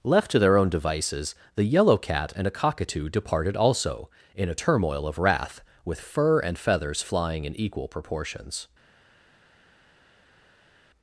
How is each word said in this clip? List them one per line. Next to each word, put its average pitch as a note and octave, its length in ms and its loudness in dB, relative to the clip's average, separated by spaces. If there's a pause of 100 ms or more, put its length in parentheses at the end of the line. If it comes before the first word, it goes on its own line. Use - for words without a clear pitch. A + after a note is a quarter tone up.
Left F3+ 280 2
to B2+ 80 4
their G2 180 6
own G2 120 4
devices, D#2 680 -4 (200)
the G#2 80 2
yellow D#3 320 6
cat D2+ 400 -4
and F#2+ 120 -2
a G2 40 0
cockatoo F#2 560 -2
departed E2+ 480 -2
also, G2+ 540 0 (260)
in F#2 140 -2
a E2 60 -4
turmoil E2 520 0
of D#2 120 -4
wrath, F2 440 0 (220)
with F2 160 -6
fur D#3 400 0
and F2 180 -4
feathers D#2 440 -2
flying E2 420 -2
in D2 120 -6
equal G2 340 -6
proportions. - 800 -10 (2250)